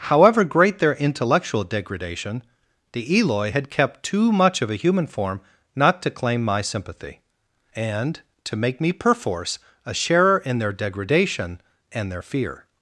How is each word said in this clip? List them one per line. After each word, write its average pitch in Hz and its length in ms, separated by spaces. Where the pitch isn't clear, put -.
However 202 380
great 180 360
their 151 160
intellectual 139 680
degradation, 95 800
the 127 280
Eloi 107 320
had 139 200
kept - 360
too 220 260
much 185 320
of 110 80
a 107 60
human 170 320
form 95 320
not 165 280
to 143 80
claim 120 320
my 104 200
sympathy, - 580
and 113 460
to - 100
make 120 260
me 165 140
perforce 113 680
a 117 80
sharer 185 440
in 123 200
their 104 160
degradation 98 880
and 101 200
their 87 100
Fear. 104 460